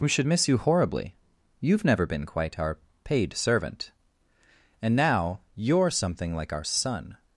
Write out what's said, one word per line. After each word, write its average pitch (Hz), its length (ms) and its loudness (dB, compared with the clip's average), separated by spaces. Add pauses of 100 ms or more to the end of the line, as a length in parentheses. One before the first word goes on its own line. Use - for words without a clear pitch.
We 147 80 2
should 139 180 2
miss 165 220 2
you 135 100 4
horribly. 135 580 0 (440)
You've 190 240 2
never 98 240 4
been 76 180 -4
quite 80 320 -4
our 78 220 -2 (240)
paid 120 320 -2
servant. - 560 -2 (920)
And 113 140 2
now 110 460 2 (160)
you're 160 340 2
something 85 460 -2
like 78 160 -6
our 78 100 -6
son." 98 560 -6 (180)